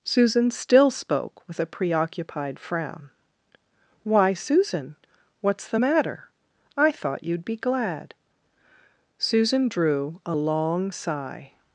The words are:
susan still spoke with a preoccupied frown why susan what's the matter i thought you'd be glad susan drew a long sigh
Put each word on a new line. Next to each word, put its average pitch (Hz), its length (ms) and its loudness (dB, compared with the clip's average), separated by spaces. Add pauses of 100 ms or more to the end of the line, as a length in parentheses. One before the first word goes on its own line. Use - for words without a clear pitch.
susan 240 460 2
still 269 400 6
spoke - 580 -4
with 170 120 -8
a 170 80 0
preoccupied 160 880 -4
frown 147 540 -8 (920)
why 202 300 4
susan 175 640 0 (460)
what's 202 260 -2
the 226 120 -2
matter 254 540 0 (460)
i 294 160 2
thought - 320 -6
you'd 170 180 -4
be 226 140 -6
glad 220 580 -4 (1000)
susan 233 500 2
drew 156 580 0
a 165 120 -2
long 160 560 0
sigh 143 640 -8 (220)